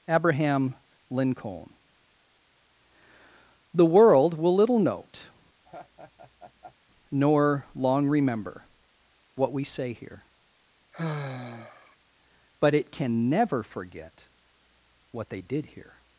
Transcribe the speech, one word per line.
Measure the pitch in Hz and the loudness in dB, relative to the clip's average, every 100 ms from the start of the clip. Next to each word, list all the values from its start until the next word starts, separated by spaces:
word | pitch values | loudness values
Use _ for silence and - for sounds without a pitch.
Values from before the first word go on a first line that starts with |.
| - | 2
ABRAHAM | 165 165 143 151 139 131 - _ _ _ | 2 2 2 2 2 -2 -6 _ _ _
LINCOLN | 127 131 123 113 87 - - _ _ _ _ _ _ _ _ _ _ _ _ - - - - _ _ _ | -2 -2 -2 -8 -12 -16 -20 _ _ _ _ _ _ _ _ _ _ _ _ -20 -20 -20 -20 _ _ _
The | 165 | 4
world | 170 180 226 139 160 | 6 8 8 8 4
will | 160 170 | 0 0
little | 185 226 240 | 2 2 2
note, | 156 90 - - - _ _ _ _ 160 - - 143 _ 135 _ 87 _ - _ _ _ _ | 0 -2 -12 -20 -20 _ _ _ _ -20 -20 -20 -20 _ -20 _ -20 _ -20 _ _ _ _
nor | 139 143 147 147 143 - | 0 2 4 2 0 -6
long | 135 131 135 143 | -4 0 0 0
remember, | 147 139 113 92 - - _ _ _ _ _ _ - | 0 0 -2 -8 -14 -20 _ _ _ _ _ _ -4
what | 127 | -4
we | 139 | -2
say | 139 - 127 | -8 -8 -10
here, | 113 - - _ _ _ _ _ _ _ - 160 151 139 127 120 117 113 - - _ _ _ _ _ _ _ | -10 -16 -20 _ _ _ _ _ _ _ -10 -8 -8 -10 -12 -14 -16 -20 -20 -20 _ _ _ _ _ _ _
but | 147 | 0
it | 147 - | 2 -4
can | - 135 113 117 | -6 -4 0 0
never | 170 233 131 | 0 0 -2
forget | 107 - 92 87 78 - - _ _ _ _ _ _ _ _ | -6 -12 -14 -16 -18 -20 -20 _ _ _ _ _ _ _ _
what | 117 104 | -12 -10
they | 101 | -12
did | 90 139 - | -6 -8 -8
here. | - - - _ | -18 -20 -20 _